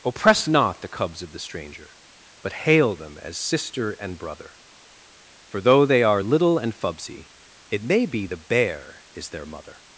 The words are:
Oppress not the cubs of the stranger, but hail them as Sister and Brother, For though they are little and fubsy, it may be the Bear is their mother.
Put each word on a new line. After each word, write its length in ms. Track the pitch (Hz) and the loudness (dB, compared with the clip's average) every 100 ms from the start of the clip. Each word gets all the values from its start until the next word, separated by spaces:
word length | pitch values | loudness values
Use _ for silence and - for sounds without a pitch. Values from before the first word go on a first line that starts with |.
Oppress 440 | 127 - 214 214 - | -4 4 4 4 2
not 340 | 156 110 85 | 2 2 -2
the 60 | - | -12
cubs 340 | - 92 80 | -4 -4 -4
of 100 | 87 | -14
the 60 | 82 | -12
stranger, 600 | - 87 73 71 76 - - - - - | -12 -12 -12 -16 -20 -20 -20 -20 -20 -10
but 120 | 117 | -10
hail 420 | - 156 160 127 | -4 2 4 4
them 240 | 87 78 73 | 0 -10 -14
as 180 | 80 87 | -12 -10
Sister 540 | - 160 - - 110 | -4 -4 -4 -6 -6
and 260 | 95 98 87 | -6 -10 -10
Brother, 420 | 82 76 - - - - - - - - - - | -10 -12 -16 -20 -20 -20 -20 -20 -20 -20 -20 -20
For 160 | - 98 | -10 0
though 240 | 101 139 | 6 6
they 200 | 143 127 | 6 6
are 180 | 113 101 | 6 4
little 380 | 98 156 175 165 | 2 2 4 2
and 160 | 113 | -2
fubsy, 580 | 104 95 85 - - - - - - - | -4 -6 -6 -14 -16 -20 -20 -20 -20 -8
it 120 | 104 | -6
may 220 | 113 208 | 0 0
be 220 | 233 120 | 0 -4
the 120 | 95 85 | -6 -10
Bear 680 | - 117 110 76 67 - - | 0 2 2 -2 -12 -20 -18
is 160 | 90 - | -16 -12
their 160 | 82 73 | -12 -12
mother. 380 | 78 - - - | -14 -16 -20 -20